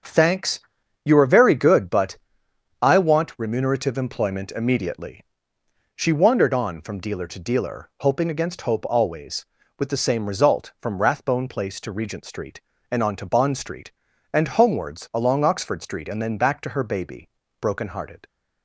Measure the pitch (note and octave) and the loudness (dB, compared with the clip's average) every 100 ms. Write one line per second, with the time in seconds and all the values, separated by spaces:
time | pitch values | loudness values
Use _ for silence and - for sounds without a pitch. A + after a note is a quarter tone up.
0 | - - D#3+ F#3+ - - _ _ _ _ | 0 2 4 2 -6 -8 _ _ _ _
1 | D3 D3 C3+ F#3+ B3 C#3 D3 F3 F#2 G#2 | 4 6 8 6 6 6 4 4 2 0
2 | F#2+ - _ _ _ _ _ _ - F3+ | -2 -6 _ _ _ _ _ _ 4 4
3 | E3 D3+ D#3+ - A2 A#2+ C3+ C3+ C3+ B2+ | 4 2 0 -6 -4 -2 -2 0 -2 -2
4 | B2+ - G#2 F#2+ G2 A2 A#2 B2 F2 - | -6 -2 -2 -2 -6 -4 0 0 -2 -6
5 | E2 - _ _ _ _ _ _ _ - | -10 -14 _ _ _ _ _ _ _ -4
6 | - D3 G3+ B3 C#3 B2+ G#2+ E2 F#2+ G2+ | -2 4 4 4 2 2 -4 -8 -10 -8
7 | G#2 F#2+ F2 G2 F2 B2 F2+ G#1 - _ | -6 -6 -6 -8 -2 -2 -2 -10 -16 _
8 | C#3 C#3 E3+ D3+ E3+ - - A2 - A#2+ | 0 0 -4 -2 -6 -4 -4 -2 0 0
9 | G2+ D#2+ C#2+ - _ _ _ _ C#3 C#3 | 0 -4 -10 -12 _ _ _ _ -4 -2
10 | - A#2 G2+ G2 C#3+ A2+ - _ A#2+ F#2+ | -2 -2 -2 2 2 2 -6 _ -6 0
11 | A2 C#3+ - B2+ B2+ - G2 - - G2 | 0 0 -2 -2 -2 -6 -6 -8 -10 -8
12 | A2 E2+ - - C#2 - _ _ _ B2 | -8 -8 -12 -12 -12 -14 _ _ _ -2
13 | G#2+ G2 F#2 A#2+ C#3 C3 - C2 - _ | -2 -2 0 0 2 -2 -8 -14 -16 _
14 | _ _ _ D3+ D#3 - A#3+ B2 D2+ E2 | _ _ _ -2 0 4 4 2 -4 -10
15 | - A#2 A#2+ C#3 D3 F3 - F2+ - F2 | -8 -2 0 2 0 0 -6 -8 -6 -8
16 | D#2 G#2+ A2+ G#2+ B2+ D3+ C3+ C#3+ G#2+ G2+ | -6 -6 -4 0 0 0 -6 -6 -4 -4
17 | E2+ B1+ - _ _ _ A2+ G2 G#2 F#2+ | -6 -12 -18 _ _ _ -4 -2 -6 -8
18 | D2+ D#2+ - _ _ _ | -12 -16 -20 _ _ _